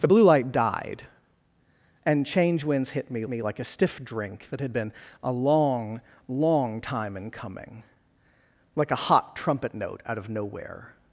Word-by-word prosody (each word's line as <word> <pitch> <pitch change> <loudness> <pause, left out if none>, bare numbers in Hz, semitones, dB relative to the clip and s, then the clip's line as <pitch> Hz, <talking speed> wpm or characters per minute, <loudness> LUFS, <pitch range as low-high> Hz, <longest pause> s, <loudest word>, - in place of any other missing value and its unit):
The - - +6
blue 210 +4 +9
light 150 - +8
died 115 -3 -1 1.0
and 145 -2 +4
Change 170 0 +2
Winds 140 -3 0
hit 135 -2 -5
me 115 -3 -4
me 115 -2 -5
like 105 +3 -4
a 125 - -5
stiff 175 -3 0
drink 110 -5 -8
that 135 -1 -7
had 135 -3 -4
been 110 -2 -3 0.3
a - - -3
long, 125 -4 +2 0.3
long 135 -5 +2
time 110 -7 -5
in 105 +4 -10
coming, 115 +1 -13 0.9
like - - +1
a - - +4
hot - - +3
trumpet - - -2
note - - -7
out 115 -1 -4
of 110 +1 -10
nowhere. 105 -2 -9
125 Hz, 165 wpm, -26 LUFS, 110-145 Hz, 1.0 s, blue